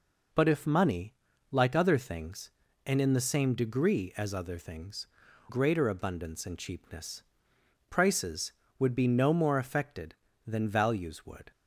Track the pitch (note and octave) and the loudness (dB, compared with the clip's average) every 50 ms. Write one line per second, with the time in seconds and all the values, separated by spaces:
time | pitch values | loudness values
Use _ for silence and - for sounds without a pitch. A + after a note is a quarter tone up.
0 | _ _ _ _ _ _ _ - D#3+ D#3+ D3+ - - D#3 D3 E3+ G3 D#3 F#2+ F2 | _ _ _ _ _ _ _ 2 4 4 2 2 0 0 2 4 4 2 2 -2
1 | F#2 G#2+ _ _ _ _ _ _ _ _ C3+ C3 B2+ B2+ B2+ D#3+ F3+ F#3+ D#3+ B2 | -6 -10 _ _ _ _ _ _ _ _ 2 2 2 4 4 2 4 4 4 2
2 | B2+ - E2+ E2 D#2+ D#2+ G2 - - - _ _ _ _ _ _ _ C#3 C3+ C3+ | 0 -6 -10 -8 -8 -10 -12 -14 -16 -18 _ _ _ _ _ _ _ 0 0 2
3 | C#3 C3+ C3 B2+ B2+ - - D3 C3+ C3 B2 B2 A#2+ A2+ A2 B2+ D#3 G3+ G#3 B2+ | 4 4 2 2 2 0 0 2 2 2 2 0 -2 -2 0 0 2 2 2 0
4 | F#2 F#2 - - G#2 G2+ G2+ F#2+ F2 F2+ F2 E2 - - E2 D#2+ E2 G2+ - - | -2 -6 -4 -6 -4 -4 -4 -6 -6 -6 -8 -10 -10 -12 -12 -12 -12 -12 -12 -12
5 | - _ _ _ - - - - _ - - A#2+ C3+ D3+ E3+ E3 C#3+ A2 G2 F#2 | -12 _ _ _ -20 -20 -20 -20 _ -6 -2 2 2 2 4 4 2 2 0 -2
6 | - F#2+ F2+ E2+ E2+ D#2+ D#2+ - - F#2 F2 - - - F2+ E2 _ _ - D#2+ | -4 -4 -4 -4 -6 -8 -8 -10 -8 -8 -8 -8 -8 -10 -10 -10 _ _ -16 -14
7 | D#2+ - - - _ _ _ _ _ _ _ _ _ _ _ _ _ _ - - | -12 -12 -14 -14 _ _ _ _ _ _ _ _ _ _ _ _ _ _ 0 2
8 | F3+ G3 G3 - - F2 D#2+ - - - _ _ _ _ _ _ C3+ C3 B2 C3 | 2 4 2 0 -4 -4 -6 -8 -8 -10 _ _ _ _ _ _ 0 0 2 2
9 | B2+ B2 A#2+ B2 C3 C#3+ E3 E3+ D#3+ D3 C#3+ C3+ B2+ - - D3 C3+ - _ F2+ | 2 4 4 4 4 4 4 4 2 2 2 0 -2 -2 -4 -4 -4 -4 _ -12
10 | E2 D#2+ - _ _ _ _ _ _ A2+ G#2+ A2 A2 G#2+ G2 A2 G#2 A#2 A#2 G2 | -12 -12 -14 _ _ _ _ _ _ -6 -2 -2 -2 2 2 4 4 4 2 0
11 | F2 E2 D#2+ - - - E2 - - - _ _ _ | -4 -8 -10 -12 -16 -16 -16 -16 -18 -20 _ _ _